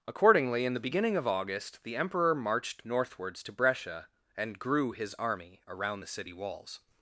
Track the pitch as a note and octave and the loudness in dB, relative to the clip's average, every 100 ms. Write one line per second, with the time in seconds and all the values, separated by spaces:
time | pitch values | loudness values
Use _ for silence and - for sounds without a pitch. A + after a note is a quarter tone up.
0 | - - G#3 G3 B2+ A#2+ B2+ B2 B2+ E3+ | -12 6 8 8 4 2 0 0 0 0
1 | A3+ F#3+ A#2+ F#2+ F#2+ G2 - - A2+ A#2 | 2 0 0 0 -2 -4 -6 -14 -8 -4
2 | F#3 F#3 E3 D3+ G#2+ A2+ - - A2+ B2 | -2 2 2 2 2 0 -2 -10 -2 0
3 | B2+ - F#2 F2 - G#2 C3 B2+ - E2 | 0 -4 -8 -8 -14 4 4 4 -6 -10
4 | - _ _ - A2 G2 B2 D3 C3 G#2+ | -12 _ _ -6 -6 -4 0 2 0 -2
5 | G#2 - A#2 G2 F2 F#2 - F#2 G2+ G2+ | -8 -4 -2 -2 -6 -20 -14 -6 -4 -4
6 | F2+ - F2+ F2 G2 E2 - - _ _ | -8 -10 -10 -8 -8 -8 -12 -18 _ _